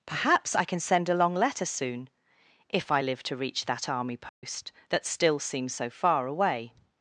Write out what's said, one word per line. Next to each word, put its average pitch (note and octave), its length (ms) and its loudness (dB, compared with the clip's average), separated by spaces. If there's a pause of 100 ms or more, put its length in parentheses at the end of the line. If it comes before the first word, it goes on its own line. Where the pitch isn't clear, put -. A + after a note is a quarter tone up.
Perhaps - 480 2
I - 80 4
can F3 160 -2
send F3 300 2
a F3 60 4
long F3 200 4
letter G#3 300 0
soon B2+ 440 -4 (600)
if - 220 0
I C#3+ 100 4
live C3 260 -2
to C3+ 120 -4
reach C3 280 -4
that B2 240 -2
army B2 280 -4
post - 540 -14 (180)
that - 180 -2
still D#3 320 2
seems B2+ 340 -4
so A#2+ 160 -4
far D3 380 2
away. C#3 460 -2 (280)